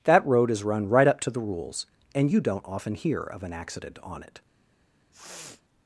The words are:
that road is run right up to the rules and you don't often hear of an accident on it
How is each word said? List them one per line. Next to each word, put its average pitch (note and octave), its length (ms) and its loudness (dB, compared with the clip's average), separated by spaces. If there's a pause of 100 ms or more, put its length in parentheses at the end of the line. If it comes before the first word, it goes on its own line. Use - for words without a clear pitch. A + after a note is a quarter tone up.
that F3 220 6
road B2 240 4
is G#2 140 -2
run G#2 260 -2
right B2+ 180 6
up C#3 160 4
to - 80 -4
the A#2+ 100 -6
rules F2 460 -8 (280)
and C#3 180 2
you G#3+ 100 4
don't G2 260 -2
often G#2 280 -6
hear A2+ 280 -4
of F#2+ 220 -10
an F2 80 -8
accident - 500 -12
on - 200 -12
it - 180 -20 (1500)